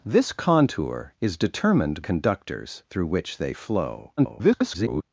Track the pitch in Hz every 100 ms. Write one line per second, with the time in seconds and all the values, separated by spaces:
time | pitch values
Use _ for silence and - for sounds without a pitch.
0 | 107 190 269 - - 160 139 - 67 60
1 | 62 _ 107 85 107 - 214 175 76 76
2 | - 82 110 98 - 57 53 - _ 95
3 | 82 87 - - 73 - - 104 69 57
4 | - - 139 - 135 247 254 82 104 95
5 | -